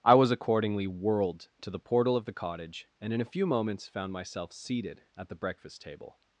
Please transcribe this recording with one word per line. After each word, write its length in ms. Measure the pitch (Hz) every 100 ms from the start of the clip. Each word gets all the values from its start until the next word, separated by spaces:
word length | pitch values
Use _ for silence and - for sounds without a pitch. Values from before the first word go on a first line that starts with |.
I 120 | -
was 160 | 131 127
accordingly 560 | 120 - 110 107 104 98
whirled 600 | 90 101 107 95 85 - _
to 80 | -
the 80 | 92
portal 400 | - 120 120 123
of 80 |
the 80 | 110
cottage, 540 | - 90 85 82 - - _
and 140 | 107
in 80 | 117
a 40 |
few 200 | 117 180
moments 420 | 190 120 110 101 -
found 240 | - 95
myself 400 | 92 92 95 87
seated 520 | - - 123 95 78 _
at 140 | - 92
the 60 |
breakfast 440 | 87 95 - - -
table. 380 | - 71 - _ _ _